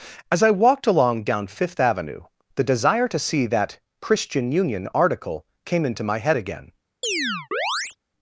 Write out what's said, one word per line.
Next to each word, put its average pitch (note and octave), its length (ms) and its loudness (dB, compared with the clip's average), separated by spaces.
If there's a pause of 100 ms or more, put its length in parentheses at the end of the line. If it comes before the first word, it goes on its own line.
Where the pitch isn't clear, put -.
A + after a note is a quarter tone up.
(300)
As E3+ 100 2
I A3 80 6
walked A#3 380 4
along B2 380 4
down G#2+ 200 0
Fifth - 340 -4
Avenue F#2+ 420 0 (320)
the C3+ 100 0
desire C3+ 440 2
to E3+ 100 -4
see C#3 300 0
that G#2 320 -2 (200)
"Christian C3+ 520 -2
Union" C3+ 420 -2
article A#2+ 540 -2 (180)
came E3+ 220 -2
into A2+ 160 -4
my G#2+ 160 -2
head C#3 180 0
again. E2+ 380 -8 (1500)